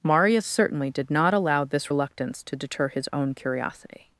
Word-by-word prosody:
Marius 195 +8 +5
certainly 145 -12 +1
did 135 +1 -5
not 160 +5 +4
allow 155 -8 +3
this 145 +1 -2
reluctance 140 -2 -3
to 140 - -8
deter 140 0 -3
his 135 0 -5
own 140 -2 -1
curiosity. 130 -1 -6
145 Hz, 170 wpm, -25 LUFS, 135-160 Hz, -, Marius